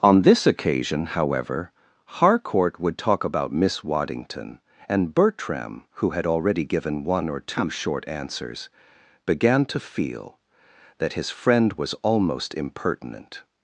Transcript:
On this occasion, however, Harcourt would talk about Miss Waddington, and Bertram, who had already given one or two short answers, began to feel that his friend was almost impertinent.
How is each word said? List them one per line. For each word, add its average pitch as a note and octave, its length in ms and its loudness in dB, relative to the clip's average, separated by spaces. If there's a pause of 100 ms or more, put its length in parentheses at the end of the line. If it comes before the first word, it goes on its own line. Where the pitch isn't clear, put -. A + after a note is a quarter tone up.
On F#2+ 200 8
this G3+ 240 6
occasion, D2+ 580 0
however, C#2 640 -2 (340)
Harcourt E3+ 760 2
would E2+ 180 -2
talk G2+ 260 0
about D2 280 -2
Miss F2+ 320 0
Waddington, B1+ 760 -6 (320)
and F#2 240 0
Bertram, B1+ 720 0 (120)
who F#2 160 0
had E2 140 -4
already E2 380 0
given D2+ 400 -2
one E2+ 240 -2
or C#2+ 140 -6
two - 280 -4
short - 380 -6
answers, C#2 640 -10 (560)
began B2 400 4
to - 140 -6
feel A#1+ 580 -6 (600)
that - 140 -2
his D2 160 -4
friend A#2 440 4
was C#2+ 280 -6
almost F#2+ 520 0
impertinent. C2+ 880 -8 (220)